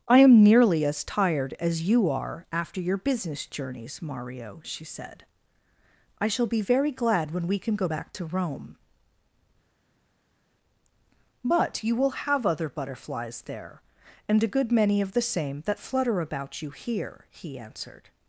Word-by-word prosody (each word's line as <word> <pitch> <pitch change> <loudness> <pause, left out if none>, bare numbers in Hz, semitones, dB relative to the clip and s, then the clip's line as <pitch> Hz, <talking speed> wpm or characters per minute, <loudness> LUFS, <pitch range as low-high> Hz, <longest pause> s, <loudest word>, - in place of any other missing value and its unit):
"I 250 +2 +9
am 255 -5 +11
nearly 210 -7 +7
as 145 0 -1
tired 160 -10 -1
as 170 -1 -1
you 210 0 +3
are 150 +5 -5
after 170 +2 -4
your 185 +2 -1
business 195 - -3
journeys, 130 -4 -9
Mario," 125 -3 -9
she - - -8
said. 155 - -11 0.9
"I 210 - +1
shall 235 +3 0
be 225 0 -1
very 260 +8 +2
glad 225 - 0
when 175 0 -3
we 200 +3 -1
can 220 +2 -2
go 195 -3 -1
back 155 -2 -6
to 180 - -7
Rome." 175 -3 -5 2.6
"But 340 +2 +1
you 230 +2 0
will 270 +2 -1
have 280 -6 +1
other 165 -2 0
butterflies 125 -4 -6
there, - - -12 0.5
and 215 +1 +3
a - - +2
good 250 +2 -1
many 205 -3 +3
of 195 -1 -3
the 240 - +2
same 150 - -1
that 205 +4 -3
flutter 255 -7 -1
about 140 -3 -7
you 150 - -7
here," 225 +9 -7
he 140 -6 -12
answered. 110 -2 -12
185 Hz, 160 wpm, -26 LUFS, 150-230 Hz, 2.6 s, am